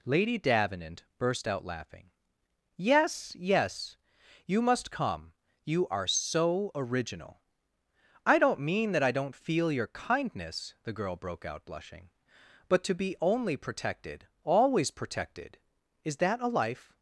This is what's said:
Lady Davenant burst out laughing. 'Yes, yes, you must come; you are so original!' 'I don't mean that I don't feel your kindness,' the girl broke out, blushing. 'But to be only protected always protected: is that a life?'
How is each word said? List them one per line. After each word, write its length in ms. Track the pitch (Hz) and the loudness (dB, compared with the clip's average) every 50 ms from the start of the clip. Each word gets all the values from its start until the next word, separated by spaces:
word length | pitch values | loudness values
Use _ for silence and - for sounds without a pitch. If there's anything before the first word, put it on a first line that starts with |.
| _ | _
Lady 320 | 120 135 170 208 233 240 | 2 2 2 2 2 -2
Davenant 640 | 214 - 139 120 110 104 98 98 87 82 80 85 - _ _ _ _ | 0 2 4 4 4 4 2 -2 -6 -8 -10 -12 -14 _ _ _ _
burst 280 | 123 123 127 - - | 0 0 0 0 -2
out 160 | 110 101 - - | -2 -2 -2 -4
laughing. 460 | 90 85 80 80 _ - - - _ _ _ _ _ _ _ _ _ _ _ _ _ _ | -6 -8 -8 -10 _ -18 -20 -20 _ _ _ _ _ _ _ _ _ _ _ _ _ _
'Yes, 600 | - 175 226 277 302 349 349 - - - - - | -4 2 4 6 6 4 2 -2 -8 -12 -14 -14
yes, 600 | - 175 185 196 165 110 98 - - - - - _ _ _ _ _ _ - - - _ | -8 0 2 2 2 2 0 -4 -10 -14 -14 -16 _ _ _ _ _ _ -20 -20 -16 _
you 140 | - 180 220 | 0 0 2
must 280 | 240 240 247 240 - - | 4 4 2 2 0 -10
come; 440 | - - 151 110 85 80 78 80 _ _ _ _ _ _ _ | -4 -2 0 0 0 -4 -8 -18 _ _ _ _ _ _ _
you 240 | 151 156 175 180 - | -2 0 0 2 0
are 180 | 95 98 - | 0 -2 0
so 640 | - - - - - - 160 165 170 175 190 208 196 - | 0 0 -2 -2 0 0 2 2 2 2 0 -2 -4 -4
original!' 680 | 143 135 117 123 127 120 - 104 85 - - - _ _ _ _ _ _ _ _ _ _ _ _ _ _ _ _ - _ | -4 -2 0 0 -2 -2 -2 -8 -12 -12 -14 -18 _ _ _ _ _ _ _ _ _ _ _ _ _ _ _ _ -2 _
'I 140 | 226 269 330 | 4 6 6
don't 220 | 302 277 202 - | 6 4 4 2
mean 320 | 139 151 180 214 226 214 | 0 0 0 0 0 0
that 100 | 185 151 | 2 2
I 80 | 135 127 | 2 2
don't 240 | 123 135 139 139 127 | 2 0 -4 -4 -8
feel 380 | - _ - 160 165 170 165 | -12 _ -2 0 2 2 2
your 160 | 147 123 107 - | 0 0 -2 -4
kindness,' 840 | _ - - - 233 277 277 208 - 98 85 82 - - - - _ _ _ | _ -16 -2 0 0 0 0 -4 -6 -8 -10 -8 -8 -10 -10 -12 _ _ _
the 80 | 120 | -10
girl 240 | 104 101 104 95 90 | -6 -4 -4 -6 -6
broke 280 | 85 - 90 87 - - | -6 -6 -8 -8 -8 -8
out, 220 | 85 76 76 _ | -10 -10 -10 _
blushing. 440 | - 82 76 - - 87 85 92 - _ _ _ _ _ - - - - _ _ _ | -12 -12 -12 -12 -14 -18 -20 -20 -20 _ _ _ _ _ -20 -20 -20 -20 _ _ _
'But 160 | 185 180 - | 2 2 2
to 100 | - 190 | 0 -2
be 220 | 175 190 190 170 _ | -2 -2 -4 -2 _
only 360 | - 180 214 254 240 196 127 | 2 2 2 2 0 -2 -4
protected 680 | - - - - - - 107 92 _ - 78 76 - - _ _ _ _ | -4 -6 -8 -8 -4 -6 -6 -6 _ -10 -12 -12 -12 -16 _ _ _ _
always 460 | 151 165 202 254 277 262 196 139 - | 2 4 6 6 6 4 2 0 0
protected: 680 | _ - 113 - - - 87 _ _ - - - - _ _ _ _ _ _ _ _ _ _ | _ -6 -8 -6 -4 -6 -6 _ _ -14 -14 -14 -18 _ _ _ _ _ _ _ _ _ _
is 140 | 160 143 - | -8 -2 0
that 220 | 180 180 220 247 | 0 0 0 0
a 80 | 247 247 | -2 0
life?' 440 | 233 160 113 110 123 - - _ _ _ | 0 2 0 0 -2 -8 -14 _ _ _